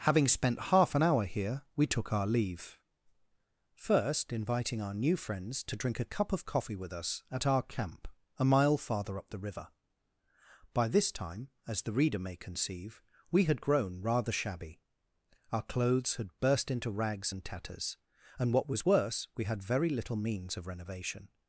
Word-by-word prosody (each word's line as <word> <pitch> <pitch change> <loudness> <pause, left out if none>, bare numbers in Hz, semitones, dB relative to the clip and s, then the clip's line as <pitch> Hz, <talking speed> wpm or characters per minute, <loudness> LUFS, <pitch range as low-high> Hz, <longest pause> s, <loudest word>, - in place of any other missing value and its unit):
Having 155 -3 +6
spent 125 0 +4
half 185 -5 +7
an 145 - +5
hour 150 -10 +5
here, 105 +8 -3
we 150 0 +5
took 115 -6 -1
our 100 -1 +1
leave; 105 -6 -2 0.9
first 150 -1 +2
inviting 120 0 -1
our 100 -1 -5
new 145 - +2
friends 105 - -5
to - - -5
drink 125 -2 -3
a 120 - -2
cup 205 0 -2
of 190 - -2
coffee 120 -7 -2
with 95 -1 -9
us 85 -1 -3
at 130 +1 -3
our 135 -2 +4
camp, 105 -10 -8 0.3
a 130 - +2
mile 140 +2 +6
farther 100 -6 -4
up - - -12
the 105 -1 -8
river. 100 - -9 1.0
By 120 -1 +2
this 200 - +4
time, 105 +10 -9 0.2
as 110 -4 -1
the 115 - -5
reader 135 -3 +3
may 90 -1 -7
conceive, 90 +4 -5 0.3
we 185 +3 +6
had 155 -6 +2
grown 110 -11 +1
rather 115 +1 +1
shabby; 90 -7 -4 0.7
our 110 -1 -1
clothes 125 +1 +2
had 110 -7 -9
burst 135 +1 +3
into 120 -4 -3
rags 105 -3 -1
and 95 -1 -9
tatters; - - -6 0.4
and 120 -2 +1
what 130 +3 +3
was 155 +6 -2
worse, 180 - +3
we 115 - -2
had 105 -2 -3
very 130 - +2
little 120 -5 -3
means 105 -4 -3
of 90 - -9
renovation. 90 0 -7
115 Hz, 180 wpm, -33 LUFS, 100-135 Hz, 1.0 s, half